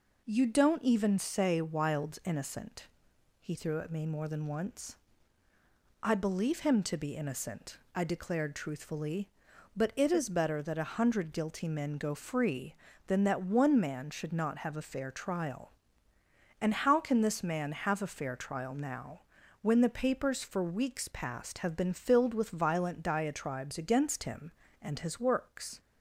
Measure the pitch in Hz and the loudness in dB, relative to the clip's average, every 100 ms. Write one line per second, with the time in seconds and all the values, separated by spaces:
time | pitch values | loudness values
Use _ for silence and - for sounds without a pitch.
0 | _ _ - 214 254 277 285 320 254 226 | _ _ -2 2 4 6 6 6 2 4
1 | 214 196 - - 190 165 160 156 156 147 | 4 2 0 0 2 2 0 0 0 0
2 | 156 151 - 151 127 - - - - _ | -2 -8 -4 -4 -4 -10 -12 -16 -20 _
3 | _ _ _ _ - 165 165 156 165 160 | _ _ _ _ -10 -6 -2 -4 -4 -6
4 | 156 156 156 156 151 147 202 - - - | -4 -4 -4 -4 -4 -4 -6 -8 -16 -16
5 | _ _ _ _ _ _ _ _ _ _ | _ _ _ _ _ _ _ _ _ _
6 | 208 214 196 185 233 339 302 233 - 160 | 0 2 2 0 0 0 4 4 2 -4
7 | 147 139 147 127 - 101 - - _ - | -4 -6 -6 -6 -8 -10 -14 -18 _ -4
8 | 170 170 - 165 151 143 - 151 - 151 | -2 -4 -2 -2 -2 -6 -8 -8 -8 -6
9 | 151 175 202 _ _ - - 190 220 - | -4 -4 -6 _ _ -20 -14 -2 0 2
10 | 285 339 233 175 160 151 147 160 156 - | 4 4 2 0 0 -2 -4 -4 -4 2
11 | 233 220 160 165 156 - 165 156 143 147 | 2 4 -2 -4 -4 -4 -4 -2 -4 -4
12 | 151 147 - 254 233 131 139 - - - | -4 -4 -2 2 2 0 -8 -16 -20 -20
13 | - 190 202 185 185 226 294 269 156 127 | 0 2 4 2 2 4 6 6 4 -4
14 | 147 - 170 165 156 - 160 151 - 139 | -8 -8 -4 -2 -2 -4 -6 -6 -8 -8
15 | 135 - - 175 156 120 - _ _ _ | -6 -8 -6 -4 -4 -6 -14 _ _ _
16 | _ _ _ _ _ _ 214 208 269 302 | _ _ _ _ _ _ 0 2 4 4
17 | - 240 214 - 175 160 147 151 202 196 | 4 4 4 0 -2 -2 -4 -2 -2 -2
18 | 190 - 139 127 - 139 127 143 143 123 | -4 -6 -6 -6 -6 -6 -6 -6 -6 -8
19 | 127 - _ _ - _ 202 233 240 - | -10 -16 _ _ -20 _ 4 6 6 4
20 | 262 262 277 254 - 196 175 185 262 - | 0 2 0 0 -2 -2 -2 0 -2 -4
21 | - - 131 120 - - 180 160 180 180 | -10 -6 -6 -6 -10 -4 -4 0 -2 -2
22 | - 240 247 226 214 165 160 170 180 170 | 6 6 6 0 -4 2 2 2 0 -2
23 | 170 156 156 143 151 131 143 151 160 233 | -2 -2 -2 -4 -6 -6 -6 -8 2 2
24 | 294 - - - 147 _ _ _ - 143 | 2 -2 -6 -8 -14 _ _ _ -8 -6
25 | 165 - 240 - - - - - _ _ | -6 -2 0 0 -2 -14 -14 -14 _ _